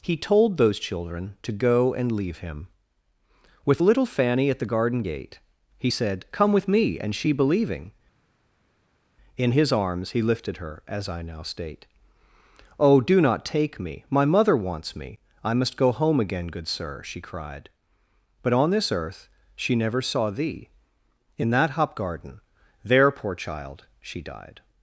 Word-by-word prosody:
He 170 -3 -2
told 205 +3 +3
those 110 -6 +4
children 85 +2 -8
to - - -6
go 120 +4 +3
and 125 -1 -2
leave 95 -6 -5
him, 80 0 -11 1.0
With 140 +4 +3
little 225 +9 +5
Fanny 135 - +1
at 130 - -1
the - - -5
garden 120 +1 0
gate 95 - -8 0.4
He 125 0 -1
said, 105 -6 -2
come 205 0 +3
with 200 -1 +2
me, 210 +3 +2
and 105 0 -5
she 150 - 0
believing, 150 +10 0 1.4
In 125 -1 +1
his 150 +2 +3
arms 90 -3 -1
he 120 - 0
lifted 115 0 -2
her 80 -3 -12
as 100 -1 -7
I 85 0 -8
now 80 -1 -12
state; 80 -2 -10 0.9
Oh 140 -2 +7
do 185 +7 +4
not 135 -9 +2
take 150 -1 -2
me, - - -10
my 140 0 +3
mother 200 +8 +5
wants 90 - -6
me, - - -13 0.2
I 110 +2 -1
must 125 0 0
go 130 -2 +4
home 155 0 +2
again, 90 -4 -5
good 85 0 -9
sir, - - -6
she - - -10
cried; - - -12 0.7
But 125 -1 +1
on 140 +6 +4
this 210 +1 +1
earth 80 -2 -6 0.3
she 125 - 0
never 115 +3 0
saw 110 -3 -1
thee, 95 - -6 0.7
In 115 - -1
that 135 +5 +3
hop 155 0 -1
garden, 85 -6 -8 0.4
there, 135 +5 +6
poor 140 - -7
child, 70 -2 -10
she - - -11
died. - - -16
120 Hz, 165 wpm, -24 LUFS, 95-145 Hz, 1.4 s, Oh